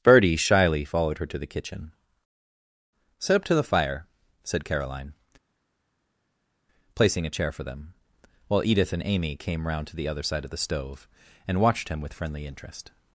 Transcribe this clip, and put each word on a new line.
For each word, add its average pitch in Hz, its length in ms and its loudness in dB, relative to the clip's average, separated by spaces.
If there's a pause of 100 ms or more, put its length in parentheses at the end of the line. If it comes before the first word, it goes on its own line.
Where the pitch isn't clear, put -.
Bertie 104 320 8
shyly 82 480 4
followed 78 360 -2
her - 80 -4
to 73 100 -8
the 71 80 -6
kitchen. - 460 -12 (1300)
"Sit - 160 2
up 196 100 0
to 170 100 2
the 151 80 2
fire," 71 440 0 (360)
said 78 220 -4
Caroline, 69 480 -6 (1800)
placing 92 300 2
a 78 60 -4
chair 76 220 -4
for 76 100 -12
them, 69 320 -12 (540)
while 101 160 2
Edith 98 280 2
and 82 120 -4
Amy 82 320 -2
came 80 300 -4
round 78 200 -4
to 80 100 -14
the 78 120 -4
other 73 140 -6
side 73 220 -4
of 67 60 -12
the - 60 -10
stove 69 520 -6 (380)
and 92 140 0
watched 113 280 2
him 78 120 -6
with 73 120 -8
friendly 76 340 -8
interest. - 440 -16 (240)